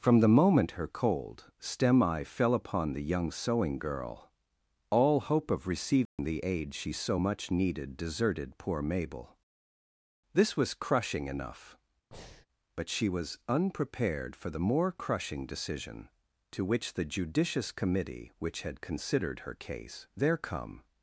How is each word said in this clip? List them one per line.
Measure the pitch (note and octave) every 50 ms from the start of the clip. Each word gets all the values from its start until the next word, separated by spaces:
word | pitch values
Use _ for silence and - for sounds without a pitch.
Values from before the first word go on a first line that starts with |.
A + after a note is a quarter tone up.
From | - B2 A#2+ A#2
the | A2
moment | A2 A2 C3+ E3+ G3+ F#3 C3+ F2 -
her | - - D#2+
cold, | C#2+ - - - A2+ F2 C#2 A#1+ G#1 A#1 - - - _ _
stem | - - - - C3 B2 B2+ B2+
eye | G#2+ E2+ E2 D#2 C#2+
fell | - - - A#2+ A#2+ B2
upon | G#2+ - - - F#2 D#2+ D#2 C2
the | C#2+ D2
young | D2+ F2 F2+ E2+ D#2
sewing | - - - B2 A#2 A#2 G2 D2+ C#2
girl, | B1+ - D2+ C#2+ C2+ B1 A#1+ A1+ - - _ _ _ _ _ _ _ _ _ _ _ _ _
all | G#2 A#2 C3 D3 D3+ C3
hope | - - D3 D#3 D3+ -
of | G2+ C#2+ -
receiving | F#2 F2 - - - C#3 C3+ A#2+ - _ - C#2
the | D#2 D#2+ D2 -
aid | F#2 F#2 E2 D2+ C#2+ C#2
she | - - D#2+
so | D2+ - - - G#2
much | F2 F2+ G2 G#2 - - -
needed | F#2 F2 F#2+ F2+ D#2+ D2+ C#2 C#2 C2
deserted | C2 E2+ E2 D#2 G#2 A#2 A2 E2+ D2+ C#2+ C2 -
poor | _ - G2+ E2+ D2+
Mabel. | D2 D2+ F2 F#2 D#2+ C#2+ D2 B1 A#1 - _ _ _ _ _ _ _ _ _ _ _ _ _ _ _ _ _ _ _ _ _
This | D#3 G#3+ - -
was | - B2+ - -
crushing | _ - - C#3 B2 G#2+ - - E2 C#2
enough; | C#2 C#2 C#2 C2 A#1 - - - - - _ _ _ _ _ _ _ - - - - - - _ _ _ _ _ _ _
but | - D#2 -
she | - - A#2 G2+
was | F2+ F2 E2 - - - _
unprepared | - B2 D3+ F#3 G3 - - D3 - - - B2 F#2+ D#2 C#2+ B1+ B1 -
for | - - F2+
the | D2+ D#2
more | E2+ G2+ B2+ D#3 F3+ F#3
crushing | F3+ - - - A#2+ F#2 - - E2 C#2 C2+
decision | B1+ - - - - D#2+ C2+ - B1 A1 A1+ A1+ - _ _ _ _ _ _ _ _
to | - - G2
which | F#2 A2+ A#2+ - - -
the | - E2+
judicious | D2 - G2 F2+ D#2+ D#2 C#3+ E3+ - - C3+ A2 -
committee | - - - F#2 F2+ F#2+ F2 - B1+ A#1+ A#1 B1 _ _
which | E2+ E2 - -
had | - E2 C#2 -
considered | - - D#2 D2 - - - C3 F#2+ D2 B1+ -
her | - C#2
case'' | - _ - - D2 A1+ A1+ A#1 - - - _ _
there | F#2+ C3 D#3 E3+ D#3
come. | - - F2+ C#2 A#1 G#1+ G1+ B1+ _ _ _ _